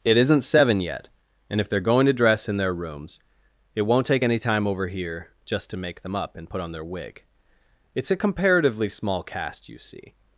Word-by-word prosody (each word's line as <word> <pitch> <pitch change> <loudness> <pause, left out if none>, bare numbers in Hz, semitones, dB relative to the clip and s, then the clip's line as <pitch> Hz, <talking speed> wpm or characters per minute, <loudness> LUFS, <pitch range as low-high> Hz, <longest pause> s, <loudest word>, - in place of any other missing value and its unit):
"It 115 0 +5
isn't 140 +4 +6
seven 125 -6 +5
yet, 90 - -7 0.4
and 105 +1 0
if 105 - -7
they're 100 - +1
going 120 +7 +4
to 140 - +5
dress 115 -3 +3
in 100 - -1
their 95 -2 0
rooms 80 -4 -9 0.6
it 105 - +1
won't 120 +4 +3
take 130 0 +2
any 120 -2 +2
time 105 -2 0
over 95 -1 -2
here 90 -3 -7 0.2
just - - -4
to - - -8
make 90 -2 -9
them 95 +2 -8
up 100 - -5
and 80 0 -15
put 95 -1 -6
on 85 -2 -8
their 80 -1 -10
wig. 85 +2 -11 0.7
It's - - -3
a 190 - +3
comparatively 175 - +2
small 95 -3 -4
cast, - - -8
you - - -17
see. - - -14
105 Hz, 215 wpm, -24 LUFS, 90-125 Hz, 0.7 s, isn't